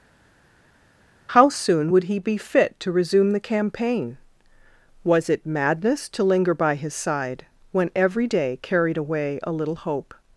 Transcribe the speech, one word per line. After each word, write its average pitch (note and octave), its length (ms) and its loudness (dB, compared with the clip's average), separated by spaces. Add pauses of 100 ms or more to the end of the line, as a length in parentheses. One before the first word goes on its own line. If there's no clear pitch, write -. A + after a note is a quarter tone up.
(1300)
How B3+ 140 8
soon E3 440 0
would F#3 140 4
he G3+ 160 -4
be G#3+ 180 -2
fit - 420 0
to F#3+ 100 -4
resume G3 440 2
the G3+ 40 -2
campaign? G#3+ 800 -4 (880)
Was E3 240 2
it D#3 160 0
madness D#3+ 640 -2
to - 160 -4
linger F#3 300 2
by D#3 200 0
his D3 200 -8
side, C3 500 -6 (260)
when F3+ 240 0
every F#3+ 320 0
day C#3+ 360 -2
carried E3 340 0
away D3 480 -4
a F3 80 -6
little D#3 240 -4
hope? D3 380 -6 (220)